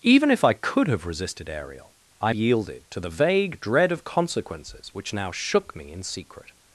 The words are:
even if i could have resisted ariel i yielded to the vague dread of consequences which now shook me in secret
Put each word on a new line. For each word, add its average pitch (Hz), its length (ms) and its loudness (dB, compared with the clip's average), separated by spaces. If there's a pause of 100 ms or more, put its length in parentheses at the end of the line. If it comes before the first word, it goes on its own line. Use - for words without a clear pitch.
even 277 280 6
if 240 120 4
i 120 100 6
could - 340 0
have 95 180 0
resisted 85 420 -6
ariel 71 460 -12 (260)
i 110 140 2
yielded 110 580 0
to 98 100 -8
the 87 80 -6
vague 175 500 0
dread 156 320 2
of 170 140 -6
consequences - 880 -6
which 98 200 -8
now 98 200 -4
shook - 420 -2
me 73 160 -14
in 92 140 -12
secret - 480 -14 (220)